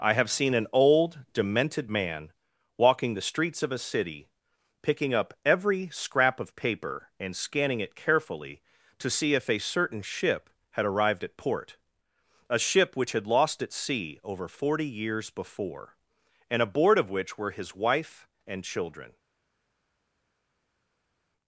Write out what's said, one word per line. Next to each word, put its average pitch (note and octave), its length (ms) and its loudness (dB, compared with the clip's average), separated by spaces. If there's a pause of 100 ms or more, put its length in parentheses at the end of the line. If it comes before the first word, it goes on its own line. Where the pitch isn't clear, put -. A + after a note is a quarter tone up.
I G#2+ 100 4
have A2+ 180 2
seen C3+ 240 2
an A2 180 2
old D3+ 460 6 (120)
demented A#2 600 0
man E2+ 420 -4 (460)
walking B2 380 4
the F#2 60 -6
streets - 400 -4
of D3 80 -2
a B2+ 80 -4
city, E2+ 520 -6 (520)
picking D3 320 0
up G#2+ 200 0 (100)
every F#3 460 2
scrap - 500 2
of - 160 -8
paper E2+ 540 -6 (100)
and F#2+ 160 -6
scanning C#3 460 -2
it - 140 -8
carefully D#2 640 -2 (360)
to - 120 -4
see D3 240 0
if B2+ 160 0
a G#2+ 80 2
certain C#3 420 -2
ship - 480 -4 (220)
had G#2+ 160 -2
arrived G2+ 360 2
at - 140 -10
port - 400 -4 (760)
a A#2 60 2
ship - 380 2
which B2+ 160 -2
had G#2 160 -2
lost C3 340 2
at A#2+ 100 -6
sea F2 520 -6
over F#2 240 -8
forty D3+ 380 -4
years A2 440 -6
before, - 680 -10 (540)
and A#2 140 2
aboard D#3 340 4
of A2+ 120 0
which F#2+ 280 -4
were G2+ 140 -4
his F#2 240 -10
wife B2+ 500 -2 (220)
and F#2+ 160 -8
children. D2+ 480 -8 (2250)